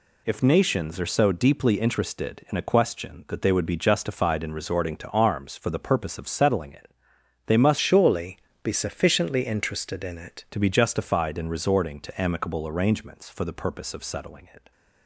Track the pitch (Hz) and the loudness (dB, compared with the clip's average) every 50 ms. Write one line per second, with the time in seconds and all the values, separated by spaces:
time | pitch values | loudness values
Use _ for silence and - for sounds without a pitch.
0 | _ _ _ _ _ 113 107 - - 127 147 185 190 - - 90 80 78 80 92 | _ _ _ _ _ -4 -2 2 2 4 4 4 4 2 0 -2 -4 -4 -4 -4
1 | 87 - - - 110 101 92 87 - 135 143 - - 123 104 95 110 117 - - | -4 -2 2 2 4 4 4 4 2 2 2 4 2 2 2 2 0 0 0 0
2 | 92 - - - 76 - - - - - - 90 - - - 117 113 - - - | -4 -4 -4 -6 -6 -8 -8 -12 -10 -6 -4 -4 -2 2 2 2 2 2 -4 -12
3 | - - - 85 - - 87 78 - 98 92 92 85 85 87 80 - 107 104 - | -12 -12 -12 -18 -10 -10 -8 0 2 4 4 4 2 0 -2 2 4 2 2 2
4 | - - - - 92 85 80 78 80 78 78 78 78 - 87 87 85 80 78 - | 0 -8 -2 0 0 0 0 -2 -4 -6 -6 -8 -4 -2 -2 0 0 -2 -4 -6
5 | - - - 107 117 107 85 69 69 - - - - - 82 80 - - 135 117 | -10 -2 2 4 4 4 2 -2 -8 -14 -18 -6 -6 -4 -4 -4 0 0 0 0
6 | - 85 - - - - - - 143 143 127 90 76 71 69 - - _ _ _ | 0 -6 -10 -10 -10 -10 0 2 2 2 2 0 -4 -8 -16 -20 -20 _ _ _
7 | _ _ _ _ _ _ _ _ _ - 113 113 127 147 147 - - - 180 202 | _ _ _ _ _ _ _ _ _ 2 4 6 6 6 4 2 2 4 6 6
8 | 190 143 98 85 85 92 - _ _ _ _ _ _ 110 101 - - 101 - - | 6 6 4 2 -4 -8 -12 _ _ _ _ _ _ -4 -4 -2 -4 -6 -2 2
9 | - 175 - - 170 165 135 127 127 120 110 104 - - 101 - - - 98 90 | 2 2 2 2 -2 -2 -2 -2 -2 -2 -4 -4 -4 -6 -6 -8 -8 -8 -8 -8
10 | 95 90 90 82 85 - _ - - _ - 104 101 98 92 120 117 - - - | -8 -8 -8 -10 -14 -16 _ -20 -20 _ -2 0 0 2 4 2 2 2 0 -6
11 | - - 98 87 82 78 76 87 80 82 82 80 - 98 95 95 85 76 73 73 | -2 0 -2 0 0 -2 -4 -6 -4 -4 -4 -2 0 2 2 2 0 -2 -6 -10
12 | - - - - 95 87 85 82 - 90 82 80 78 78 78 87 92 107 107 - | -14 -12 -6 -2 -2 -2 -2 -2 -4 -4 -4 -6 -6 -4 -2 0 0 0 0 -2
13 | - - - _ - - - - 87 85 80 - - 90 - - - - - 73 | -4 -16 -20 _ -20 -20 -8 -6 -6 -6 -6 -4 -6 -4 -4 -4 -10 -10 -10 -10
14 | - - - 73 - 71 80 76 - _ - - _ _ _ _ _ _ _ _ | -10 -10 -10 -10 -10 -12 -16 -18 -20 _ -20 -20 _ _ _ _ _ _ _ _
15 | _ | _